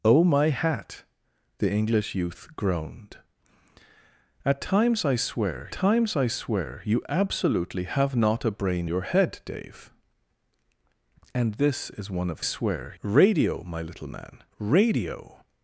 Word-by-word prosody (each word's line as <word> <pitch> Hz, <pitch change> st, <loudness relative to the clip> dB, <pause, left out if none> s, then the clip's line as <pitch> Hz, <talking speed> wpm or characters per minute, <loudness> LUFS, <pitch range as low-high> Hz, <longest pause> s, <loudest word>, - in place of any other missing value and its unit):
"Oh 120 Hz, +9 st, +7 dB
my 150 Hz, -3 st, +4 dB
hat!" 155 Hz, +1 st, -2 dB, 0.6 s
the -, -, +1 dB
English 110 Hz, 0 st, 0 dB
youth 85 Hz, -2 st, -4 dB
groaned. 95 Hz, -, -4 dB, 1.3 s
"At 140 Hz, 0 st, +1 dB
times 220 Hz, 0 st, +2 dB
I 135 Hz, -3 st, +3 dB
swear 110 Hz, -, -2 dB
times 220 Hz, -1 st, +2 dB
I 135 Hz, -3 st, +3 dB
swear 100 Hz, -, -3 dB
you 110 Hz, +3 st, +1 dB
absolutely 95 Hz, -, 0 dB
have 140 Hz, +7 st, 0 dB
not 115 Hz, +1 st, +2 dB
a 115 Hz, -, +3 dB
brain 90 Hz, -4 st, -2 dB
your 90 Hz, +3 st, -1 dB
head, -, -, +1 dB
Dave. -, -, -12 dB, 1.4 s
And 115 Hz, -4 st, 0 dB
this 145 Hz, -1 st, 0 dB
is 100 Hz, 0 st, -10 dB
one 90 Hz, -1 st, -2 dB
of 80 Hz, -, -7 dB
swear. -, -, -3 dB
Radio, 145 Hz, -, +4 dB
my 85 Hz, -2 st, -7 dB
little 80 Hz, +1 st, -10 dB
man. -, -, -14 dB, 0.2 s
Radio!" 185 Hz, -, +1 dB
115 Hz, 130 wpm, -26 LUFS, 95-145 Hz, 1.4 s, Oh